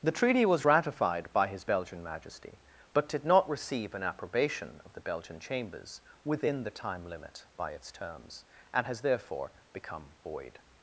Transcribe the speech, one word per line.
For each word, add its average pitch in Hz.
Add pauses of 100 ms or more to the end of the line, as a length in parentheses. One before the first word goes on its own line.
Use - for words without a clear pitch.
The -
treaty 240
was 170
ratified 135
by 98
His 98
Belgian 92
Majesty, - (320)
but 143
did 143
not 180
receive 127
an 95
approbation 90
of -
the -
Belgian 82
Chambers 104 (220)
within 147
the 104
time 90
limit 82 (120)
by 80
its -
terms, - (280)
and 123
has 120
therefore 110 (220)
become 80 (160)
void. 69 (220)